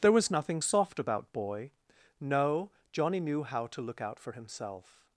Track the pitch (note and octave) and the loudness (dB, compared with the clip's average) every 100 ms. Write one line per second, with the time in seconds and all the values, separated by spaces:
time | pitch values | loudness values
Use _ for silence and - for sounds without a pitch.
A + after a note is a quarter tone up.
0 | G#3 A3+ - D#3 D3 E3 - G#3 G3 - | 8 6 4 0 0 -2 2 2 2 -2
1 | B2+ G#2+ - A2+ G2+ G#2 C3+ _ _ _ | -2 -2 -2 -6 -4 -6 -10 _ _ _
2 | _ _ C#3 C#3 C#3+ D3+ - _ _ - | _ _ 0 2 2 0 -4 _ _ -2
3 | D#3 F#3 D#3 D3 B2 B2 A#2 - A#2 A#2 | 0 0 0 -2 -2 -4 -4 -6 -8 -6
4 | G#2+ - - A#2+ A2 - G#2 F#2+ - _ | -8 -8 -12 -12 -14 -10 -10 -10 -16 _
5 | _ | _